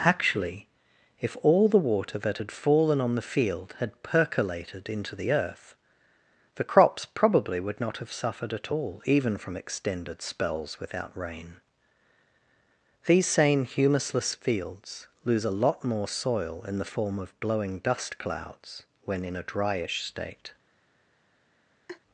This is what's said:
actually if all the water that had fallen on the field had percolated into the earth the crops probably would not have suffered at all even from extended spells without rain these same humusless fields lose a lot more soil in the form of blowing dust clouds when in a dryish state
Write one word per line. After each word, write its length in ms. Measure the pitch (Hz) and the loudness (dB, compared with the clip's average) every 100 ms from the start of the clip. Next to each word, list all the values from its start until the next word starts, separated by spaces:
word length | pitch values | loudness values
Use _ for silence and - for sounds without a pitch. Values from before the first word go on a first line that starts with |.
actually 600 | 170 175 - 107 90 87 _ _ _ _ _ _ | 4 2 -2 -2 -4 -8 _ _ _ _ _ _
if 180 | 120 - | -6 2
all 260 | 156 175 214 | 4 6 6
the 160 | 202 | 6
water 320 | 143 101 95 107 | 4 0 0 -2
that 220 | 107 101 | -2 -2
had 160 | 107 | -6
fallen 480 | - 147 151 160 143 | -2 4 6 6 4
on 160 | 123 120 | 2 0
the 140 | - | 0
field 440 | - 107 87 90 - | 2 2 0 -8 -6
had 220 | 117 _ | -6 _
percolated 880 | - 165 156 - 101 87 85 95 - | 0 2 2 0 0 -4 -8 -12 -8
into 280 | 107 98 98 | -6 -6 -6
the 160 | 101 | 0
earth 420 | 139 85 - - _ _ _ _ _ _ _ _ | 0 -2 -8 -20 _ _ _ _ _ _ _ _
the 80 | - | -8
crops 420 | - - 170 - | 4 8 8 4
probably 540 | - - 220 175 107 90 | -12 2 4 4 2 -4
would 220 | 98 - | -4 -4
not 160 | 113 - | -6 -6
have 160 | 120 | -10
suffered 400 | - 117 - 113 | -4 -4 -4 -6
at 180 | 110 - | -6 -4
all 300 | 156 120 - | -4 -4 -6
even 320 | - 143 123 98 | 2 2 2 -2
from 200 | - 90 | -6 -10
extended 640 | - - 107 92 80 80 | -8 -6 -4 -4 -8 -10
spells 580 | - - 87 80 78 - | -12 -4 -2 -2 -6 -10
without 380 | 98 90 90 95 | -8 -8 -8 -8
rain 380 | 87 82 85 87 _ _ _ _ _ _ _ _ _ _ _ _ _ _ - | -8 -8 -14 -18 _ _ _ _ _ _ _ _ _ _ _ _ _ _ 4
these 200 | 180 | 4
same 400 | 175 - 147 143 | 6 4 6 4
humusless 720 | 123 - 135 143 - 131 - - | 0 2 4 2 0 -2 -2 -4
fields 680 | - 107 85 98 - - - _ | -2 -2 -4 -10 -16 -16 -18 _
lose 200 | 123 113 | 0 0
a 120 | 107 98 | 0 2
lot 260 | 127 - | 0 0
more 260 | 127 107 101 | -2 -2 -2
soil 540 | - 131 113 82 82 104 | -4 -2 -2 -2 -6 -6
in 80 | 101 | -6
the 140 | 98 | -4
form 280 | - 104 101 | -4 -4 -4
of 200 | 92 _ | -8 _
blowing 380 | 110 110 98 92 | -2 -2 -2 -2
dust 400 | 123 127 - - | -2 -2 -4 -8
clouds 640 | - 80 82 - - - - _ | -6 -6 -8 -14 -18 -20 -20 _
when 200 | - 92 | -6 -4
in 120 | 90 90 | -4 -8
a 60 | |
dryish 600 | - 101 101 98 82 - | -6 -2 -2 -2 -4 -6
state 500 | - - 85 - - _ _ _ _ _ _ _ _ _ _ _ _ _ - 349 _ | -8 -10 -10 -12 -20 _ _ _ _ _ _ _ _ _ _ _ _ _ -20 -20 _